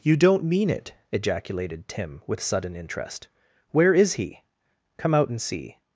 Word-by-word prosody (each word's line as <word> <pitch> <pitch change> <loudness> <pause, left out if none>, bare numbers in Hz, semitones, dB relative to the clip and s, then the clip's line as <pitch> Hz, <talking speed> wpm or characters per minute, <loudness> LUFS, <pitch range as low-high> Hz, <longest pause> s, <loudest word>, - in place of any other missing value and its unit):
"You 155 0 +5
don't 185 +3 +6
mean 180 +5 +2
it!" - - -4 0.2
ejaculated 90 -3 -4
Tim, 80 -10 -8
with - - -5
sudden 90 -2 -2
interest. 85 -1 -9 0.4
"Where 170 +5 +6
is 195 0 +6
he?" - - -6 0.6
"Come 165 -2 0
out 150 -3 +4
and 120 -2 -5
see." - - -6
150 Hz, 160 wpm, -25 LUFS, -, 0.6 s, don't